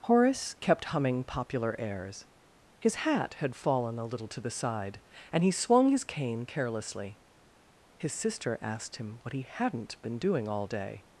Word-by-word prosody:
Horace 245 +3 +6
kept 165 -4 +3
humming 130 -5 +1
popular 125 -3 -2
airs; 100 -3 -7 0.5
his 225 -1 +3
hat 310 -3 +1
had 140 -5 -2
fallen 120 -5 +1
a 115 - -4
little 115 -1 -6
to - - -8
the 120 - -4
side, 110 -4 -3 0.3
and 165 +1 +3
he 190 - +7
swung 240 +8 +7
his 275 -2 +4
cane 120 -5 -4
carelessly. 110 -7 -4 0.8
His 155 - -3
sister 220 - -1
asked 110 +1 -5
him 115 -1 -10
what 135 - -9
he 135 -1 -3
hadn't 130 - -3
been 115 +2 -5
doing 125 - +1
all 105 -1 -2
day. 100 -2 -6
125 Hz, 165 wpm, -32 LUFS, 110-165 Hz, 0.8 s, he